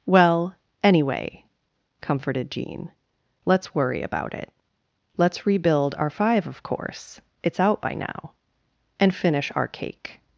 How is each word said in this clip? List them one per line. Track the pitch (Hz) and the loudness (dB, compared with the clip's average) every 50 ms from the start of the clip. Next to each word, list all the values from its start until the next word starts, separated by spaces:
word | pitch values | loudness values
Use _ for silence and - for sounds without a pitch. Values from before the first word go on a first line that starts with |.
| _ | _
"Well, | - 185 190 175 170 170 170 170 185 - _ _ _ _ _ - | 6 6 6 8 6 4 2 0 -4 -8 _ _ _ _ _ 4
anyway," | 202 185 160 143 135 - - - - - - _ _ _ _ _ _ _ _ _ _ _ _ | 6 6 6 4 2 -2 -4 -6 -10 -12 -14 _ _ _ _ _ _ _ _ _ _ _ _
comforted | - - 143 135 135 143 131 131 123 139 | -4 -4 -4 -2 -2 -4 -4 -4 -6 -6
Jean, | - 123 - - - - - - _ _ _ _ _ _ _ _ _ _ _ | -8 -10 -8 -10 -10 -12 -12 -14 _ _ _ _ _ _ _ _ _ _ _
"let's | 180 185 190 - - - | 2 2 2 0 -4 -2
worry | 160 135 127 123 - | -2 -2 -2 -2 -6
about | - - - 78 - - - | -8 -6 -6 -6 -6 -6 -10
it. | - - _ _ _ _ _ _ _ _ _ _ _ _ _ _ | -12 -14 _ _ _ _ _ _ _ _ _ _ _ _ _ _
Let's | - 175 180 175 - - | 2 2 2 2 -2 0
rebuild | 208 202 196 165 170 156 147 143 143 - | 0 0 2 2 2 2 2 0 -2 -2
our | - 156 | -2 -4
five | 147 - - 208 220 240 214 165 | -4 0 0 0 2 2 0 0
of | 143 127 - | -2 -12 -12
course | _ - - - - - - - - - - - _ _ _ _ | _ -8 -6 -6 -6 -10 -10 -12 -18 -20 -20 -20 _ _ _ _
it's | - 170 - - | -4 -4 0 2
out | 185 202 208 - | 2 2 2 0
by | - - - | -4 -6 -6
now | - - - - - - - _ _ _ _ _ _ _ _ _ _ _ _ _ - | -6 -8 -8 -10 -12 -14 -16 _ _ _ _ _ _ _ _ _ _ _ _ _ 2
and | 196 190 185 | 2 2 2
finish | - - 175 151 143 139 - - | 2 0 2 2 2 -2 -2 -4
our | 139 123 | -4 -4
cake." | - - - - - - _ - - - _ _ _ _ | -4 -6 -10 -10 -10 -12 _ -20 -20 -20 _ _ _ _